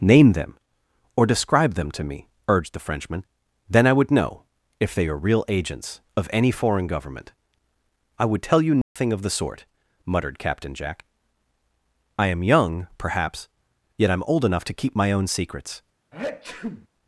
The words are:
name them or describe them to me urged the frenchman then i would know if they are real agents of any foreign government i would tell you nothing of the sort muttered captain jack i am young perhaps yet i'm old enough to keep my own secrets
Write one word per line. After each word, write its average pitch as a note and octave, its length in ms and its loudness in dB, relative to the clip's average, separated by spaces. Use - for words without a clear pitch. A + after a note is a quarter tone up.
name A#2+ 300 8
them D#2 240 -6
or A#2 120 4
describe B2 480 2
them D2+ 160 -4
to D#2+ 120 -8
me C#2+ 240 -10
urged F#2 260 2
the - 60 -10
frenchman E2 440 -8
then A2+ 160 6
i C3 80 6
would C3+ 160 2
know F#2 320 0
if - 160 -2
they F2 140 0
are D2+ 180 -4
real A2 220 2
agents F#2 520 -6
of F#2 160 -4
any A#2+ 220 0
foreign G2+ 340 -2
government C#2+ 460 -10
i - 80 0
would G#2+ 160 0
tell D#3+ 200 2
you D#3+ 140 2
nothing B2 360 -2
of G2 120 -4
the G2+ 80 -4
sort C2 340 -8
muttered D#2 340 -4
captain C#2 340 -6
jack C#2+ 320 -10
i G2+ 100 0
am F2 180 -2
young F#2 420 2
perhaps - 520 -6
yet G#2+ 120 2
i'm F#2 140 0
old D3+ 220 0
enough F#2 200 0
to - 140 -10
keep C3+ 160 -4
my G2+ 160 2
own G2 160 0
secrets - 560 -8